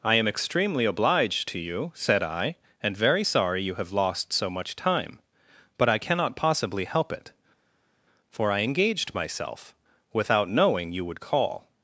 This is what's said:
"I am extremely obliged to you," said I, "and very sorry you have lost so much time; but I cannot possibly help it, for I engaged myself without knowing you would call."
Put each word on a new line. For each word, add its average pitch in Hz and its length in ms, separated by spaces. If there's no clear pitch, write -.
"I 113 120
am 113 120
extremely 160 580
obliged 110 640
to 95 100
you," 87 340
said 101 300
I, 87 320
"and 101 160
very 143 260
sorry 95 400
you 92 140
have 90 160
lost 98 400
so - 180
much 90 280
time; 165 420
but 120 120
I 110 100
cannot 170 400
possibly 101 480
help - 260
it, - 220
for 104 220
I 101 120
engaged 175 520
myself - 600
without 107 360
knowing 104 420
you 90 140
would 85 160
call." - 480